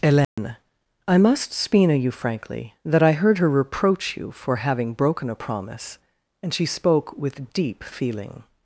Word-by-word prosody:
Hélène, 140 -7 +2 0.5
I 180 0 +6
must 240 +8 +3
spina 190 -7 +4
you 130 -3 +1
frankly 115 -2 -7
that 160 +1 +3
I 160 - +8
heard 205 +7 +3
her 175 -2 +3
reproach 155 +7 0
you - - -10
for 130 -2 -4
having 120 -2 -2
broken 140 +1 -1
a 110 - -6
promise, 105 -3 -9 0.4
and 175 - -6
she 170 - 0
spoke 160 -1 0
with 140 -4 -8
deep 135 - -3
feeling." 115 -6 -8
140 Hz, 160 wpm, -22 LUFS, 120-170 Hz, 0.5 s, I